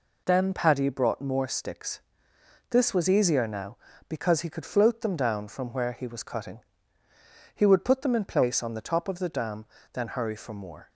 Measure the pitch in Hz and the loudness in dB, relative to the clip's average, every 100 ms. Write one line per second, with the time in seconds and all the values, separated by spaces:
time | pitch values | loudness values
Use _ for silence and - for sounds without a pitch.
0 | _ _ - 185 190 185 165 139 139 131 | _ _ 2 2 2 2 2 4 0 2
1 | 120 - 139 131 131 - - 87 - - | 0 2 -2 -2 -2 -4 -8 -8 -10 -12
2 | _ _ _ _ _ _ _ 240 240 185 | _ _ _ _ _ _ _ 0 2 0
3 | 165 202 185 143 110 104 98 - - - | 2 2 4 2 0 -4 -8 -12 -20 -20
4 | _ 156 - 170 165 - - 202 220 - | _ -4 0 0 0 -10 -2 4 4 2
5 | 208 165 123 107 104 - 123 127 120 117 | -6 0 0 -2 -6 -8 -6 -2 -4 -4
6 | 123 117 - 117 - 113 _ _ _ _ | -8 -8 -8 -8 -8 -14 _ _ _ _
7 | _ _ _ - - _ 208 190 - 262 | _ _ _ -20 -20 _ 4 6 4 2
8 | 262 233 196 160 123 - 117 110 - 165 | 2 -2 0 2 2 0 -4 -6 -2 -2
9 | - 180 180 135 113 107 110 - _ - | -2 -4 -4 -2 -4 -6 -10 -20 _ -6
10 | 117 - 113 107 - 104 95 76 - | -6 -4 -4 -6 -10 -10 -10 -14 -18